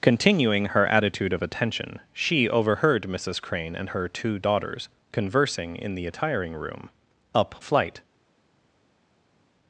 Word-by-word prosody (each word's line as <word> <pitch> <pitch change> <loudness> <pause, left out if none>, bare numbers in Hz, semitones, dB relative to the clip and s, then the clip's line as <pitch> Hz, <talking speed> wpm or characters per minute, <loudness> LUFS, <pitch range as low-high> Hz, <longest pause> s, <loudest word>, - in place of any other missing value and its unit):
Continuing 120 - +5
her 100 0 +4
attitude 105 -2 +2
of - - -1
attention, - - -3
she 145 -10 +3
overheard 110 -1 +2
Missus 90 - -4
Crane 85 0 -6
and 95 0 -7
her 90 -1 -3
two 110 0 -4
daughters 105 +1 -1 0.2
conversing 95 -6 0
in 100 -2 -7
the 90 -1 -6
attiring 90 - -3
room, 75 - -10 0.5
up - - +2
flight. - - 0
100 Hz, 125 wpm, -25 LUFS, 90-115 Hz, 0.5 s, Continuing